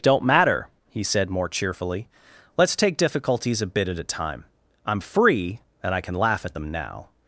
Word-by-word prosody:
"Don't 135 0 +5
matter," - - +5 0.2
he 105 - -6
said 100 -1 +1
more 90 -1 -2
cheerfully. 90 +3 -4 0.5
"Let's 180 +1 +5
take 200 -6 +2
difficulties 125 -8 0
a 105 - -2
bit 95 +2 -1
at 90 -2 -5
a - - -5
time. - - -5 0.4
I'm 105 -1 -1
free, 90 +3 +2 0.2
and 90 - -1
I 95 - 0
can 90 - -8
laugh 110 0 +1
at 90 - -8
them 75 -1 -9
now. 80 -5 -8
100 Hz, 190 wpm, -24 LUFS, 90-120 Hz, 0.5 s, Don't